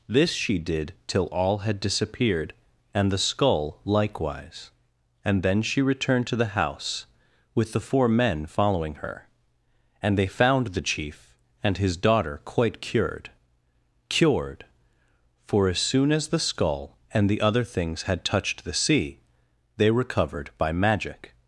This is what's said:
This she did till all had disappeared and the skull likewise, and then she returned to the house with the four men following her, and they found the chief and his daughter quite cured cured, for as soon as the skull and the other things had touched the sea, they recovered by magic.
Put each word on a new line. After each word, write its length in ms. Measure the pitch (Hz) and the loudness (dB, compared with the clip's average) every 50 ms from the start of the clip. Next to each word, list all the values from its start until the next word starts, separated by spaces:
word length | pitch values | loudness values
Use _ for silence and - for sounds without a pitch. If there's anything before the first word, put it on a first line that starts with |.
| _ | _
This 240 | - 104 135 165 170 | 2 2 2 2 2
she 260 | - - - - 104 | 0 -4 -2 -2 -2
did 360 | 85 80 85 80 78 78 76 - _ _ | -2 0 -2 -2 -2 -4 -6 -10 _ _
till 180 | - - 98 87 | -2 0 0 0
all 340 | - - 90 92 95 104 101 | 0 -2 0 0 0 0 0
had 200 | 95 110 104 98 | -2 -4 -4 -2
disappeared 720 | - 98 - - 107 101 - - 127 110 92 80 76 - - _ _ _ _ _ _ _ _ | -2 -4 -2 -2 -4 -4 -2 -2 0 0 0 0 -2 -6 -10 _ _ _ _ _ _ _ _
and 160 | 101 101 98 | 0 0 0
the 80 | 95 | 0
skull 640 | 98 - - - - 147 131 101 76 76 76 - - - | 0 -2 -4 0 0 2 2 2 2 -2 -6 -8 -8 -2
likewise, 840 | 98 104 104 104 101 - - 82 73 69 69 69 82 - - - - _ _ _ _ _ _ _ _ _ _ _ | 0 0 2 0 -2 -4 -6 -6 -6 -6 -8 -14 -16 -18 -18 -20 -20 _ _ _ _ _ _ _ _ _ _ _
and 200 | 104 98 98 87 | 0 0 2 2
then 180 | 95 95 107 | 2 2 2
she 200 | 110 - - 143 | 0 0 0 0
returned 460 | 135 135 131 131 - - 131 123 123 | 2 0 0 0 0 0 2 0 0
to 80 | - 123 | -2 -2
the 220 | 113 117 107 98 | -2 -2 -2 0
house 480 | 107 82 71 69 - - - - - - _ _ _ _ _ _ _ _ _ _ | -2 -2 -2 -4 -8 -8 -8 -8 -8 -10 _ _ _ _ _ _ _ _ _ _
with 160 | 120 110 - | 0 0 0
the 80 | - 113 | -2 -4
four 300 | - - - 135 127 117 | -2 0 2 2 4 4
men 360 | 113 117 123 113 85 76 78 | 4 4 4 2 0 -2 -6
following 520 | 76 - - 104 104 98 87 80 78 76 | -4 0 0 2 2 2 0 -2 -4 -6
her, 320 | - - - 50 50 - _ _ _ _ _ _ _ _ _ _ _ _ _ _ _ | -8 -10 -10 -10 -12 -16 _ _ _ _ _ _ _ _ _ _ _ _ _ _ _
and 160 | - 104 101 | 0 2 4
they 100 | 101 98 | 4 2
found 400 | 95 - - 123 127 139 131 123 | 0 2 2 4 4 4 2 0
the 140 | 107 90 92 | -2 -4 -4
chief 560 | 76 - - - 78 73 - - - _ _ _ _ _ _ _ - | -4 -2 -4 -4 -6 -8 -10 -14 -20 _ _ _ _ _ _ _ -2
and 140 | 107 92 | -2 0
his 200 | 95 101 95 87 | 2 0 0 0
daughter 440 | 87 - 110 113 113 90 76 73 - _ | 2 2 4 4 4 2 -2 -8 -10 _
quite 360 | - - - 120 110 - - | -4 0 0 0 0 -2 -6
cured 500 | - - - 120 90 76 - - - - - _ _ _ _ _ _ _ _ _ _ _ _ _ _ _ | -12 -2 0 0 0 0 -4 -8 -14 -18 -20 _ _ _ _ _ _ _ _ _ _ _ _ _ _ _
cured, 560 | - - 165 156 123 85 69 67 69 _ - _ _ _ _ _ _ _ _ _ _ _ _ _ _ _ _ | 0 2 4 4 4 2 -2 -6 -10 _ -20 _ _ _ _ _ _ _ _ _ _ _ _ _ _ _ _
for 240 | - - 104 98 95 | 0 2 4 4 4
as 100 | 90 - | 2 0
soon 320 | - - - 131 139 147 | -2 0 2 2 4 4
as 180 | 151 156 147 - | 2 0 0 -2
the 100 | - 160 | -2 -2
skull 580 | - - - - 101 82 71 71 71 - _ _ _ _ - | -2 -4 -2 0 0 0 0 -2 -6 -14 _ _ _ _ 0
and 160 | 110 104 95 | 2 2 2
the 100 | 107 - 107 | 2 2 2
other 200 | 107 104 123 120 | 2 2 0 -2
things 400 | - - 92 85 82 80 - - | -2 -2 -2 -2 -2 -4 -6 -2
had 220 | - 92 85 - | -2 -2 -2 -2
touched 400 | - - 98 - - - - - | 0 0 0 0 -2 -8 -6 -10
the 80 | 87 82 | -6 -4
sea, 460 | - - - 156 123 78 69 69 _ _ _ _ _ _ _ _ _ _ _ _ | -2 0 2 2 2 0 -2 -8 _ _ _ _ _ _ _ _ _ _ _ _
they 140 | - 107 110 | 2 4 4
recovered 580 | 113 120 123 - - - 85 76 - 78 71 - _ | 4 2 -2 0 0 0 0 0 -2 -10 -10 -10 _
by 140 | - 80 78 | -2 -2 0
magic. 640 | 82 87 98 107 110 90 - 73 - _ - - _ _ _ | 0 2 2 2 2 2 -2 -8 -10 _ -20 -20 _ _ _